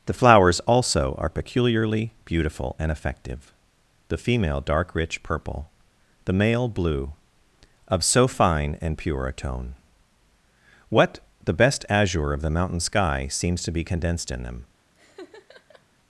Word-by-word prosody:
The - - -2
flowers 100 -8 +8
also 120 - +2
are - - -2
peculiarly 110 -2 -1
beautiful 80 -2 -4
and 80 0 -2
effective; 70 -5 -9 0.5
the 80 - -3
female 80 - -1
dark - - -2
rich 80 0 -3
purple, 75 - -8 0.5
the - - -3
male 115 +5 +2
blue, 75 -8 -3 0.8
of 95 -3 0
so 125 +7 +6
fine 80 - +1
and 80 -2 -4
pure 65 -6 -5
a 65 - -7
tone. 65 +1 -9 1.1
What - - +3 0.2
the - - 0
best - - +3
azure 90 -8 +1
of 70 - -4
the 80 0 -3
mountain 85 +2 -2
sky 70 -5 0
seems 85 +3 -2
to - - -4
be 85 -1 -3
condensed 85 0 -4
in 60 -1 -8
them. - - -13
85 Hz, 140 wpm, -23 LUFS, 75-105 Hz, 1.1 s, flowers